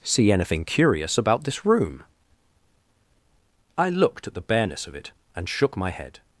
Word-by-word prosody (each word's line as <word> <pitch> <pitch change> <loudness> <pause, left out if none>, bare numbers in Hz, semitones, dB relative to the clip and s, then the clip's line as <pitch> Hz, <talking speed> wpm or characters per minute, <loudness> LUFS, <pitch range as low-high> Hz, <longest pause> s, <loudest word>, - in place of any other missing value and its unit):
See 110 -5 +4
anything 90 -4 0
curious 80 +2 +2
about 115 +2 +2
this 140 +7 -6
room?" 225 +2 +2 1.7
I 175 +2 +2
looked 180 +1 +1
at - - -10
the 90 - -10
bareness 110 +4 -1
of - - -17
it - - -13 0.2
and 90 +1 -8
shook 140 +3 0
my 95 -1 -3
head. 85 - -13
110 Hz, 160 wpm, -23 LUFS, 90-140 Hz, 1.7 s, See